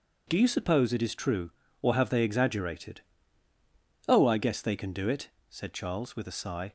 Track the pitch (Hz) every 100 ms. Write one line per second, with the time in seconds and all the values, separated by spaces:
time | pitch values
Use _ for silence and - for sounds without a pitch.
0 | _ _ _ 175 240 - - 156 120 117
1 | 117 - - 101 85 _ _ _ 127 120
2 | 123 123 113 110 127 104 87 80 - -
3 | _ _ _ _ _ _ _ _ _ _
4 | - 240 127 110 117 101 113 101 98 92
5 | 98 139 - _ _ - 98 - 92 92
6 | 123 - 98 - 98 87 98